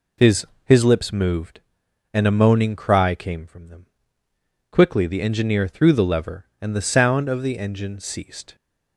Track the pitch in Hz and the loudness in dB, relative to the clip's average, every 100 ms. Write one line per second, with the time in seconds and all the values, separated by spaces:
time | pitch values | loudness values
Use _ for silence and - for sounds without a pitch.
0 | _ _ 120 101 - _ _ 127 117 117 | _ _ 4 4 -6 _ _ 4 4 2
1 | - 101 92 85 82 _ _ _ _ _ | 0 -4 -2 -4 -8 _ _ _ _ _
2 | _ 107 104 104 113 113 110 107 - 98 | _ -2 0 4 4 4 0 -6 0 2
3 | 92 87 95 85 80 87 82 85 90 _ | 2 -2 -8 -10 -12 -20 -20 -20 _ _
4 | _ _ _ _ _ _ _ - 175 107 | _ _ _ _ _ _ _ 0 2 2
5 | 87 95 110 110 113 104 95 _ 160 135 | -4 -4 -4 -4 -2 -2 -4 _ 2 2
6 | 90 82 87 87 _ _ 107 104 - 135 | 0 -2 -6 -16 _ _ -8 -6 -2 0
7 | 123 135 139 127 131 117 101 95 101 101 | 2 0 -4 -6 -6 -6 -8 -8 -10 -12
8 | - - - - - _ _ _ _ | -12 -14 -14 -20 -20 _ _ _ _